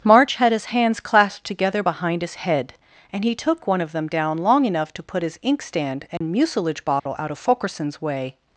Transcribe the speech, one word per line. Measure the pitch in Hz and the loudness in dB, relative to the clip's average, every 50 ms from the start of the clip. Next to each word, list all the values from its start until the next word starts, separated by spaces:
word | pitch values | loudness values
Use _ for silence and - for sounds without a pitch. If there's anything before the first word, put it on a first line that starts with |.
| - | 8
March | 214 214 240 277 - - | 8 8 8 8 4 0
had | - 247 233 | 2 2 2
his | 226 214 - | 2 0 -4
hands | - 226 247 233 226 220 - | -4 0 0 2 2 0 -2
clasped | _ - - 214 202 196 - - _ | _ 4 6 6 6 4 0 -12 _
together | - 202 - 190 190 190 208 | -10 -4 -2 -2 0 0 0
behind | 196 190 156 - 175 170 170 170 | 0 -2 -2 0 -2 -2 -2 -2
his | 175 165 - | -4 -6 -8
head, | - - 185 160 139 127 - - _ _ _ _ - _ _ | -8 -2 0 0 0 0 -4 -12 _ _ _ _ -20 _ _
and | - 196 202 | -6 -2 -2
he | 233 233 | -2 -2
took | - - 311 330 320 - | -2 -2 -2 -2 -2 0
one | 208 190 180 | -2 0 0
of | 170 151 | -2 -4
them | 160 160 156 | -4 -6 -4
down | 151 - 160 156 156 156 | -2 -2 -2 -2 -2 -2
long | 160 170 202 254 285 269 | 0 2 4 4 4 4
enough | 220 175 156 156 - _ | 2 0 -2 -2 -4 _
to | - | -16
put | - - - 185 170 | -14 -6 -4 -4 -4
his | 160 - - | -4 -6 -4
inkstand | - 247 285 285 - - - 170 147 135 131 139 - - | -2 -2 -2 -2 -4 -6 -4 -4 -2 -2 -4 -6 -10 -10
and | - 170 165 160 | -8 -6 -4 -2
mucilage | 175 233 311 320 - 233 175 160 151 - _ | 2 0 0 0 0 -2 -2 -2 -4 -4 _
bottle | 160 143 139 _ 135 - | -2 -2 -2 _ -4 -8
out | - 156 151 | -6 -6 -8
of | - | -8
Fulkerson's | - - - 247 - - 185 - - 156 147 143 - | -4 0 0 0 0 0 -8 -6 -6 -6 -6 -6 -6
way. | 156 151 139 135 131 131 - _ _ _ _ | -6 -6 -4 -4 -6 -8 -10 _ _ _ _